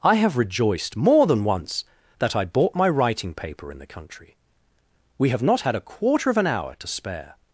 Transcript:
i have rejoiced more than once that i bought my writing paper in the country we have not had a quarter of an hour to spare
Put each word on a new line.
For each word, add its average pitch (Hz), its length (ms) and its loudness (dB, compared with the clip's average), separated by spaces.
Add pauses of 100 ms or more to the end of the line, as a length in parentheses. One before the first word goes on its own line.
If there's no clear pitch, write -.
i 196 120 6
have 214 220 2
rejoiced 104 600 -2
more 254 300 6
than 117 160 2
once 95 400 -2 (360)
that 117 160 -2
i 101 100 0
bought 127 300 0
my 185 140 2
writing 117 440 -2
paper 76 380 -12
in 67 80 -16
the 69 60 -16
country - 520 -20 (800)
we 135 120 2
have 120 140 0
not 220 180 2
had 123 140 0
a 101 60 -4
quarter 269 480 -2
of 233 80 0
an 196 100 2
hour 85 320 -4
to - 80 -14
spare 78 500 -10 (180)